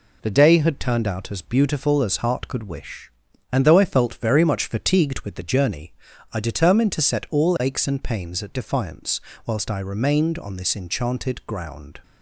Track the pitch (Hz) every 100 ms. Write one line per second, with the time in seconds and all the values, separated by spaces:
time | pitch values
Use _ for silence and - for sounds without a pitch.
0 | _ _ 110 98 151 170 156 143 - 120
1 | 107 90 - 98 - 123 143 143 147 147
2 | 107 - 117 127 - 123 104 73 - -
3 | - _ _ _ _ 131 135 175 190 139
4 | 120 - 113 143 165 117 - 107 - 190
5 | 147 139 107 92 92 131 135 78 76 -
6 | - - - 113 110 - 165 208 220 -
7 | - 113 - 147 165 180 131 135 - 139
8 | - 107 87 87 101 - - 131 92 -
9 | - - - - - 107 - 98 98 101
10 | 135 147 160 160 - 92 92 104 90 -
11 | 123 127 - 123 - 101 82 71 71 -
12 | _ _